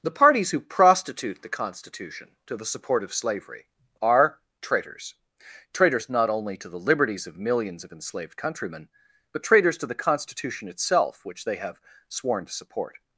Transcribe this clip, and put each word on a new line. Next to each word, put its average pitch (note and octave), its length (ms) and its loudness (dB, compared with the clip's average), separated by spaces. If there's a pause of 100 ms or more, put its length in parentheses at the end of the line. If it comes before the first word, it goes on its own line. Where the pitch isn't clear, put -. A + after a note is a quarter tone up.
The D#3+ 80 -4
parties C4 380 6
who D3 120 -2
prostitute C#3+ 800 4
the A2 60 -16
Constitution - 800 -10 (160)
to A#2+ 100 -6
the G#2+ 80 -12
support A2 380 -2
of F#2+ 100 -12
slavery G2 540 -6 (340)
are B2+ 380 6 (200)
traitors - 540 -4 (600)
traitors C#3 360 4
not A#2 200 2
only G#2+ 280 -4
to F#2 120 -16
the F2 100 -10
liberties A2 480 0
of E2 100 -16
millions G2+ 460 -2
of F2+ 80 -16
enslaved E2 440 -10
countrymen, E2+ 540 -8 (420)
but - 120 -8
traitors F3+ 340 4
to C#3+ 100 -6
the A#2 140 -8
Constitution - 680 -4
itself F#2 560 0
which - 220 -12
they G#2 140 -4
have F2+ 240 -10 (280)
sworn A2 360 -4
to - 80 -14
support. - 460 -10 (180)